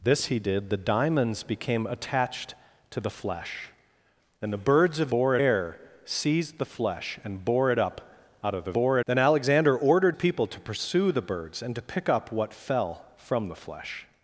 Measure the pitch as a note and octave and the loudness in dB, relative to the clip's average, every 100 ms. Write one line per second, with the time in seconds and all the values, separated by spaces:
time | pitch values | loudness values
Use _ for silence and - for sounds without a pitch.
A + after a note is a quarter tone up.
0 | A2 C#3 - A#2+ G2+ G2 G2 G2+ F#2 G#2+ | 2 2 0 -2 0 -2 -2 -2 0 0
1 | D3 D#3 A#2 G#2+ - G#2+ - A#2 G#2+ A#2+ | 2 2 0 -2 -6 -6 -2 -2 -2 -8
2 | - C3+ B2+ - - - _ _ _ - | -4 -2 -2 -6 -14 -16 _ _ _ -6
3 | G2+ - G#2 E2+ - - - _ _ _ | -6 -6 -8 -6 -8 -12 -14 _ _ _
4 | _ _ _ _ G#2+ G2+ G2+ D3 F3 D#3 | _ _ _ _ -6 -2 4 6 4 2
5 | D3 A#2+ C3 B2 C#3 G#2 E2+ E2 - - | 0 2 2 4 4 2 0 -10 -20 -20
6 | - - D3 D#3+ D#3+ - C3+ - A2 E2+ | -10 -4 0 0 -2 -6 -8 -2 -2 -2
7 | - - G#2+ F#2+ F#2+ B2 C3 A#2+ F#2 - | -8 -10 -10 -4 0 2 4 2 0 -2
8 | - - - _ G#2 F#2+ F2+ G#2 B2+ C3 | -20 -20 -20 _ -4 -2 -2 0 2 2
9 | A#2+ B2+ C3+ D3+ C3 C#3+ D#3 B2+ C#3+ F3 | 2 4 4 4 4 4 6 4 4 6
10 | F#3 D#3 F3 - A2 - - G#2+ - F3 | 4 2 0 0 -2 -4 -10 -8 -2 2
11 | G3 C3+ F2+ F2+ E2 - A#2+ A#2 - F#3 | 2 0 -2 -6 -6 -10 -8 -8 -6 -4
12 | F3 A#2+ - A2 G#2+ - - B2+ F#2 E2 | 0 0 0 -2 -2 -6 -2 0 0 -6
13 | - - - B2 G2 D#2+ - D#2 - - | -16 -20 -4 -2 -2 -8 -12 -14 -12 -14
14 | - _ | -16 _